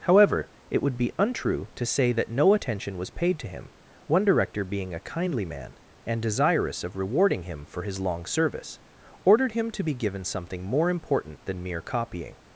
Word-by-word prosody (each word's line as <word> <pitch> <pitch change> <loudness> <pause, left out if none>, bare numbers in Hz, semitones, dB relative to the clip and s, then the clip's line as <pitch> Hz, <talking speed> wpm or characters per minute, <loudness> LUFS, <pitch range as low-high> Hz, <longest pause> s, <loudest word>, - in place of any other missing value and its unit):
However, 200 +3 +6 0.2
it - - +1
would 140 -3 0
be 120 0 0
untrue 225 +5 0
to 120 - -3
say 125 0 +3
that 115 - -1
no 145 - +6
attention 105 - -2
was 90 +1 -6
paid 175 0 0
to - - -7
him. 90 - -12 0.4
One 180 +7 +4
director 185 - +3
being 95 -1 -5
a 80 - -5
kindly 165 - -3
man, 70 -7 -10 0.3
and 115 0 -2
desirous 110 -2 +2
of 90 +1 -7
rewarding 100 - +2
him 80 -5 -9
for 90 - -8
his 95 -2 -5
long 85 -3 -3
service, 160 - -1 0.5
ordered 230 +7 +7
him 230 +1 -1
to 200 - -4
be 155 - 0
given 105 -7 -4
something 90 0 -5
more 145 - +2
important 140 - -2
than 95 -2 -5
mere 90 -2 -5
copying. 115 -8 -5
115 Hz, 190 wpm, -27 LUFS, -, 0.5 s, ordered